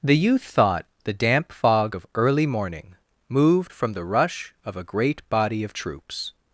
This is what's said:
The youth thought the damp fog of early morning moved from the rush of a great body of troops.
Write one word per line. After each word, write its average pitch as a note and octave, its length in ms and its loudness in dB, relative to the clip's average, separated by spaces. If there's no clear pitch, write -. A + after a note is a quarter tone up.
The C#3+ 140 4
youth A#3 240 2
thought G2 460 0
the G#2+ 100 -6
damp A#2+ 380 0
fog A2 440 2
of F2+ 220 -12
early C#3 320 2
morning F#2 480 -6
moved D#3+ 460 2
from A2+ 240 -6
the F2 100 -6
rush A#2+ 480 -2
of G2 140 -10
a F2+ 80 -10
great - 460 -2
body G#2+ 320 0
of G#2 120 -10
troops. - 600 -12